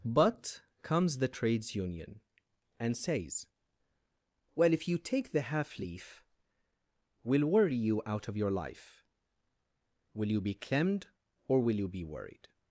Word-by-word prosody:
But, 215 - +3 0.2
comes 165 -3 +2
the 130 - +3
Trades' 115 -2 -1
Union, 95 +1 -6 0.6
and 115 0 -1
says, - - -2 1.1
'Well, 170 0 +6
if 160 +1 0
you 175 0 +2
take 260 +10 -2
the 150 -1 -1
half 150 -1 -2
leaf, 90 -1 -10 1.0
we'll 140 +5 +4
worry 190 -2 +5
you 110 -2 +1
out 105 -1 -4
of 110 - -6
your 105 -1 0
life. 95 -4 -6 1.1
Will 105 0 -1
you 105 -1 +2
be 100 0 -3
clemmed, 175 - 0 0.4
or 130 -1 +5
will 115 -2 +2
you 100 -1 -1
be 90 -1 -8
worried?' 75 -2 -13
115 Hz, 140 wpm, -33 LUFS, 105-155 Hz, 1.1 s, Well